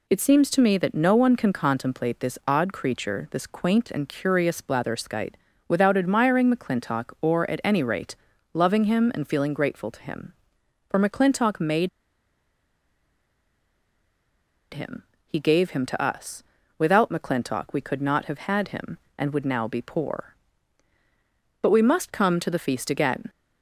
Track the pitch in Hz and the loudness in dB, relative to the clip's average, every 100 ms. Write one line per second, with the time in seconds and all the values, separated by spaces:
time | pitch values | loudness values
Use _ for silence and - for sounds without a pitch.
0 | _ 196 - 285 277 - 233 190 160 - | _ 0 4 4 4 4 4 4 0 2
1 | 165 220 254 247 214 185 147 135 131 - | 4 4 4 4 2 2 0 0 -2 -4
2 | 123 117 127 - - 143 185 - 131 123 | -4 -2 -6 -4 0 0 0 -2 -4 -4
3 | - 101 151 - - - 175 214 - - | -4 -6 -6 -10 -10 -6 0 0 0 -8
4 | 143 - 190 185 170 - - 127 120 113 | -8 -4 0 2 0 -4 -4 -2 -2 -6
5 | - 110 98 - _ _ _ 170 190 196 | -6 -8 -8 -12 _ _ _ 4 4 4
6 | 175 208 262 254 247 240 - 123 - 113 | 2 2 2 4 2 0 -2 -4 -2 -6
7 | 117 - 156 165 - 156 202 202 123 98 | -6 -4 0 0 -2 -4 0 0 0 -4
8 | - - _ _ _ 160 180 214 208 226 | -6 -18 _ _ _ 2 2 4 2 2
9 | 233 - 143 147 147 143 143 - 107 - | 0 -2 -4 -2 -2 0 -2 -2 -12 -10
10 | - - - _ _ _ _ _ _ 196 | -12 -12 -14 _ _ _ _ _ _ 0
11 | 202 - 269 262 226 - 156 156 185 _ | 0 2 2 4 0 0 -2 0 -2 _
12 | _ _ _ _ _ _ _ _ _ _ | _ _ _ _ _ _ _ _ _ _
13 | _ _ _ _ _ _ _ _ _ _ | _ _ _ _ _ _ _ _ _ _
14 | _ _ _ _ _ _ _ 143 - - | _ _ _ _ _ _ _ -12 -12 -14
15 | _ _ _ 156 156 160 185 143 127 - | _ _ _ -2 2 2 2 -2 -4 -2
16 | 139 - - - _ _ _ _ 160 196 | -4 -4 -14 -18 _ _ _ _ 4 4
17 | 233 170 - 127 - 101 - 143 - 135 | 4 -2 -2 -4 -2 -6 -4 -8 -6 -4
18 | 139 143 - 143 - 202 196 - - 170 | -2 -2 -4 -10 -4 -4 -4 -8 -10 -16
19 | _ - 143 143 135 123 110 120 - 170 | _ -6 -4 -2 -2 -2 -2 -6 -6 -6
20 | 143 - - _ _ _ _ _ _ _ | -4 -8 -10 _ _ _ _ _ _ _
21 | _ _ _ _ _ _ 196 220 220 349 | _ _ _ _ _ _ 4 6 6 2
22 | - - 196 170 185 170 - 127 - 139 | -2 0 2 2 -2 -4 -2 -4 -4 0
23 | 139 - - _ _ _ | 0 -2 -10 _ _ _